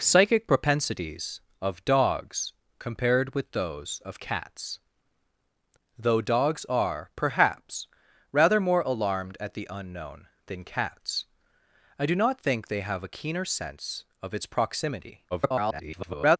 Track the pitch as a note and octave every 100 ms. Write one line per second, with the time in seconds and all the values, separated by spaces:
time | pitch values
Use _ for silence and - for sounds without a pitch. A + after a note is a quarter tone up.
0 | - F3+ G3+ A3+ - C#3 D3 D3 - -
1 | D#2+ D2+ - - _ _ G2 F#2 - C3+
2 | A2+ D#2 - - - _ _ _ A#2+ A2+
3 | B2 B2+ C3 C#3 C3+ A2+ F2 D2 D2 -
4 | G2 - - G2+ - - - - _ _
5 | _ _ _ _ _ _ _ _ _ -
6 | A#2 A2+ G#2+ A#2+ C#3+ D#3+ - B2+ F#2+ D2+
7 | E2 - C#3+ B2 C#3 - _ - - _
8 | _ _ _ C#3 E3+ G#3+ F#3 F3+ C3+ A#2+
9 | G2+ F#2+ F#2 F#2+ G#2 - G2 G2 F#2 F2
10 | D2+ D#2 F2 _ - F2+ F2+ - A2 -
11 | - - - _ _ _ _ _ _ -
12 | C#3+ F3 A3+ B3+ - A#2+ - G#2 G2 F#2+
13 | F#2 - D3+ E3+ F#3 - D#2+ C#2+ - -
14 | - _ F#2+ G#2 - - A2+ - D#3 G#2+
15 | - - _ F2+ C3+ C3 G#2+ A2+ D2+ D#2
16 | F#2+ - D3